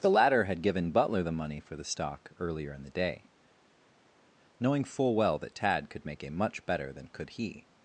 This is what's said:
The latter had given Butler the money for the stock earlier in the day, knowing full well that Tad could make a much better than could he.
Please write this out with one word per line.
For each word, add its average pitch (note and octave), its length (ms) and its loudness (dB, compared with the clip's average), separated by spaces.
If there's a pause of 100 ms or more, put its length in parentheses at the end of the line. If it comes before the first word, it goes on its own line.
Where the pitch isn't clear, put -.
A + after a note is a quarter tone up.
The G2+ 80 4
latter A2+ 360 6
had F2+ 180 -2
given F2 300 2
Butler A2 300 4
the E2 80 0
money D#2 300 -4
for - 160 -14
the D2 80 -12
stock - 560 -6
earlier D#2 320 -4
in C#2+ 120 -12
the C#2 60 -14
day, F2+ 380 -2 (1300)
knowing C3+ 240 2
full B2+ 320 0
well G2 240 4
that - 160 -12
Tad F2 340 0
could - 160 -14
make D2 160 -10
a C#2 80 -10
much F2+ 340 -4
better D2 280 -4
than C2+ 160 -14
could - 220 -12
he. A2+ 360 -8 (200)